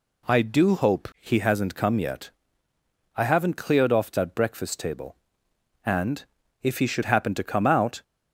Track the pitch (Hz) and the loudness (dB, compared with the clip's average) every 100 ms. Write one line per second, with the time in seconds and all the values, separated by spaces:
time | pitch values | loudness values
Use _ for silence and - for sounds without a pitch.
0 | _ _ - 123 113 120 190 190 110 92 | _ _ 0 2 2 2 2 4 2 2
1 | - - - 113 107 107 95 - 107 113 | -4 -18 -2 0 2 0 -2 -2 -2 0
2 | 73 65 - _ _ _ _ _ _ _ | -2 -6 -14 _ _ _ _ _ _ _
3 | _ - 120 165 180 - - 147 127 113 | _ -4 0 0 0 -4 0 2 4 2
4 | - - 87 - 113 - 92 - 87 67 | 0 -2 -2 -2 -2 -2 -8 -6 -8 -8
5 | 67 - _ _ _ _ _ _ - 92 | -12 -16 _ _ _ _ _ _ -2 0
6 | 98 143 - _ _ _ 131 - 127 - | -2 -6 -10 _ _ _ -6 -2 -2 -2
7 | 110 110 - 95 - 104 110 151 110 - | 0 0 0 -6 -4 0 2 2 0 -4
8 | _ _ _ | _ _ _